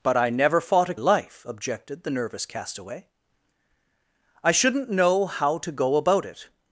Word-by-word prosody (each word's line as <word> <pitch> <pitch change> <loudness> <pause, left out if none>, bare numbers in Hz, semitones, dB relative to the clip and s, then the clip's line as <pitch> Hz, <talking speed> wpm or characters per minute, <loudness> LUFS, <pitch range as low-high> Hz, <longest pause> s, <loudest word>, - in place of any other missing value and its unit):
"But 130 -2 +2
I 120 0 +2
never 150 +7 +3
fought 180 +1 +2
a 180 - -5
life," 200 +1 0
objected 120 +6 -8
the 160 - -6
nervous 125 -5 -4
castaway. - - -10 1.4
"I 170 - +4
shouldn't 260 +7 +3
know 185 0 +3
how 150 -3 -1
to 170 - -8
go 135 0 0
about 180 +4 +2
it." - - -15
170 Hz, 160 wpm, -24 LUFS, 135-185 Hz, 1.4 s, I